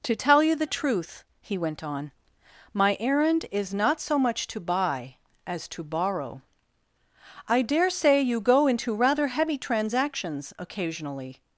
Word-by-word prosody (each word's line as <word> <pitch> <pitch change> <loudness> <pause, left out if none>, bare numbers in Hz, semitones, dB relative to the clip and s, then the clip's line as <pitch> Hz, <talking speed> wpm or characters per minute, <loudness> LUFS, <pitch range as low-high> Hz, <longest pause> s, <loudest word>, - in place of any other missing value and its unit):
"To 230 - 0
tell 290 +5 +6
you 320 +1 +3
the 310 -1 -3
truth," 225 - -2 0.2
he 200 -3 -6
went 160 -2 -4
on, 145 -1 -6 0.6
"my 200 0 +3
errand 295 +8 +2
is 200 -1 -3
not 295 +10 +2
so 300 - -1
much 245 -4 0
to 220 - -8
buy 170 -8 -2 0.3
as 175 -3 -6
to 170 - -9
borrow. 160 -5 -4 1.1
I 240 +3 +4
dare 330 +9 +2
say 290 -6 +4
you 245 -3 0
go 260 +6 +5
into 235 -2 -1
rather 280 +6 +3
heavy 305 +2 -1
transactions 215 - -2
occasionally." 155 -8 -7
220 Hz, 150 wpm, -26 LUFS, 170-280 Hz, 1.1 s, tell